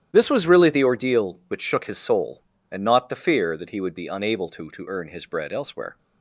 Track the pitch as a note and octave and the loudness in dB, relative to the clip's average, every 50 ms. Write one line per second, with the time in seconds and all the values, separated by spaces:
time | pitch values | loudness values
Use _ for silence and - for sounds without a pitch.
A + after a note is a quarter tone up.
0 | _ _ - G#3 A#3+ - D4 A#3 E3+ E3 F3+ F3+ F3 D#3+ C#3+ C#3+ C3+ B2+ B2 A2+ | _ _ 4 4 4 4 0 0 4 6 6 8 8 6 4 4 2 2 2 0
1 | C3 C3 B2 A#2 G#2 F#2 E2+ - _ _ G2+ - - - - B2+ - - G2 - | 0 2 2 2 2 0 -6 -12 _ _ -8 -6 -2 -2 -2 -2 -4 -4 -6 -6
2 | - - A#2 G2 D#2+ A1+ - _ _ _ _ _ _ _ - F#2+ G2 A2+ A#2+ B2+ | 0 0 0 0 0 -4 -10 _ _ _ _ _ _ _ -10 -4 2 4 2 2
3 | - - C3+ - - F3+ D#3+ A#2+ F2+ E2 D#2+ D#2+ E2+ - - G2+ F#2+ F#2 D#2+ F2+ | 2 -2 -12 -4 -2 0 0 2 0 -2 -4 -6 -10 -10 -8 -6 -6 -6 -6 -8
4 | E2+ C#2+ F2+ G2 G2+ A2 A2+ G2 F2+ D#2+ - - E2 D2+ - - - - G2 F#2 | -10 -8 -6 -4 -2 -2 -2 -2 -4 -10 -10 -14 -14 -14 -14 -14 -12 -8 -8 -8
5 | E2+ D2+ E2 F2 - _ - D#2+ D2+ D2 F#2+ B2+ C#3+ - - - G1+ G1+ - _ | -8 -10 -12 -14 -12 _ -6 -8 -6 -6 -8 -8 -8 -8 -10 -10 -12 -12 -12 _
6 | _ _ _ _ | _ _ _ _